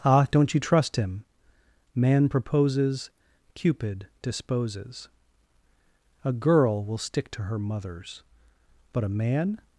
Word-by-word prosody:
"Ah, 140 +1 +7
don't 150 -1 +5
you 155 - +4
trust 155 0 +3
him! 100 -3 -4 0.7
Man 135 +3 +4
proposes, 135 -1 +1 0.4
Cupid 105 - -2
disposes. 120 -1 -5 1.1
A 135 - 0
girl 125 -6 +4
will 110 +2 -5
stick 135 +3 -5
to 110 - -8
her 110 +3 -5
mothers; 100 -4 -8 0.7
but 125 - -2
a 100 - -3
man? 135 - -1
125 Hz, 115 wpm, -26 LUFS, 105-140 Hz, 1.1 s, Ah